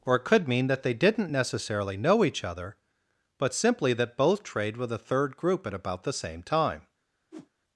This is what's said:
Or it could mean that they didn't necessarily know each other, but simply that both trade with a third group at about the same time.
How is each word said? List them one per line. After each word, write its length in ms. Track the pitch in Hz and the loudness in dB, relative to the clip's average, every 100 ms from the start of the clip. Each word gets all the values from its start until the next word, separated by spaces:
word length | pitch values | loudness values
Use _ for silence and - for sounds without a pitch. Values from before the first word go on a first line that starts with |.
Or 120 | - | 2
it 80 | 127 | 0
could 240 | - 220 147 | 4 2 4
mean 200 | 123 131 | 0 2
that 160 | - | 0
they 100 | 131 | 0
didn't 380 | 117 151 - 180 | 2 2 2 -2
necessarily 640 | 139 123 117 - 104 98 98 | -2 -2 -4 -4 -4 -2 0
know 260 | 131 226 | 2 4
each 200 | 165 - | 2 0
other, 340 | 95 87 90 - _ _ _ _ _ _ | -8 -8 -12 -16 _ _ _ _ _ _
but 160 | 131 | -2
simply 400 | - 226 247 131 | 2 0 2 0
that 240 | 117 120 - | 2 -2 2
both 260 | 143 202 | 2 2
trade 340 | - 110 104 113 | -2 -4 -4 -4
with 140 | 123 | -6
a 60 | 117 | -6
third 400 | - 131 139 131 | -2 -2 -2 -2
group 280 | 170 185 110 | -2 -2 -4
at 60 | |
about 300 | 95 95 92 | -6 -6 -6
the 100 | - | -6
same 300 | - 87 82 | -6 -8 -10
time. 440 | - 160 143 78 _ _ _ _ _ 320 - _ _ | -4 0 0 -4 _ _ _ _ _ -20 -20 _ _